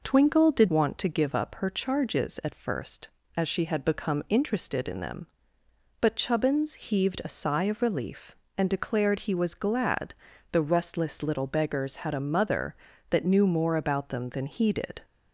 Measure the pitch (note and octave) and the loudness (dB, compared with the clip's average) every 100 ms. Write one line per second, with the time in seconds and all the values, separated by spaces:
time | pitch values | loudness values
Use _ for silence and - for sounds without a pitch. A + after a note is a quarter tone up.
0 | - C4 D4 D#4 D#4+ C#4 G3+ D#3 C#3+ - | 4 6 6 6 4 6 4 6 0 0
1 | F3+ D#3 C#3+ B2+ A2 - F#3+ - - C#4 | -2 0 0 0 -2 -4 -6 -4 -2 0
2 | B3+ C3+ - - D3+ - - F2 - - | 0 0 -2 -4 -4 -6 -6 -4 -6 -12
3 | - _ _ - E3 - D#3+ D#3 D3 D3 | -16 _ _ -4 -2 -2 -2 0 0 -2
4 | - D3 - A3+ D4 F#3+ - C3 - F#2+ | -2 -4 2 0 2 -4 -2 -4 -4 -6
5 | D2 A#1 - _ _ _ _ _ _ _ | -6 -8 -14 _ _ _ _ _ _ _
6 | A3 - - A#3 B3+ D4 D4+ - - G3+ | 0 0 -2 0 2 2 -2 -6 -2 0
7 | F#3+ F#3 - - D3+ D3 G3 G#3+ A#3+ E3+ | 0 -2 -8 -4 -2 0 0 0 0 0
8 | A2 - - - _ - F#3+ F#3+ - G#3+ | -4 -10 -20 -20 _ -2 0 0 -2 0
9 | G#3 G3+ - F3+ F3 - G3+ A#3+ G#3+ F#2+ | 2 0 -2 -2 -2 -2 -2 0 0 -2
10 | - - - - _ E3+ D3 F3 - - | -4 -14 -20 -20 _ -2 2 0 0 -2
11 | D#3+ - D3 D3 C3+ D#3 D3+ C#3+ C3+ - | -2 -2 -4 -2 -2 -2 0 -2 -4 -4
12 | D#3+ C#3+ C#3 E3 G#3 F#2 C#2 - - - | -4 -4 -2 0 0 -2 -4 -10 -20 -20
13 | _ E3+ F#3 G3 G3 E3 E3 D#3+ D3+ C#3 | _ 0 4 4 6 4 2 0 0 -2
14 | C#3 B2 B2 C3+ C3+ - A3 - - - | -2 -6 -4 -6 -6 0 0 0 -6 -10
15 | - _ _ | -18 _ _